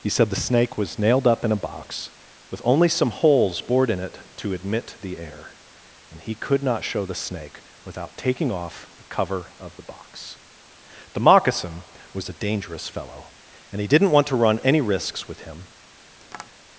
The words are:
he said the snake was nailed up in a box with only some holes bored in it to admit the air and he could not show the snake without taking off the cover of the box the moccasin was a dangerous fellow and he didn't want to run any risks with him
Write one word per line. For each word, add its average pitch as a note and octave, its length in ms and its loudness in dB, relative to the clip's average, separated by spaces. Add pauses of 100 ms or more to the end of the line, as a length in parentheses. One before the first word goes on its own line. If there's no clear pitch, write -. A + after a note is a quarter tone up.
he G#2+ 80 -2
said A2 220 2
the G#2+ 40 -2
snake A#2+ 440 0
was G2+ 180 -2
nailed B2 300 4
up A#2 180 2
in A2 60 2
a G#2 100 0
box D#2+ 480 -10 (400)
with - 160 -10
only D3+ 220 4
some C#3 240 0
holes A#2 500 4
bored B2+ 300 2
in F2+ 80 0
it F#2 200 -8 (180)
to G2+ 160 -4
admit G2 480 -4
the F2+ 180 -8
air D2 380 -14 (520)
and D#2+ 100 -18
he A2 140 -8
could C#3 300 0
not A#2+ 200 -2
show G#2 220 -4
the F2+ 80 -6
snake D#2+ 480 -10 (240)
without F2+ 320 -12
taking B2+ 340 -2
off F2 460 -8
the - 120 -20
cover F2+ 400 -4 (100)
of F2+ 160 -16
the - 80 -18
box - 560 -18 (760)
the - 60 -4
moccasin A#2 640 4 (300)
was G2 160 -6
a F2 40 -10
dangerous G2+ 540 -4
fellow C#2+ 440 -12 (420)
and G2+ 80 -4
he G#2 60 -4
didn't E3 240 6
want C#3+ 160 8
to C3+ 80 0
run A2 280 4
any D3+ 160 4
risks G#2 480 -2
with - 120 -12
him E2 260 -16 (1120)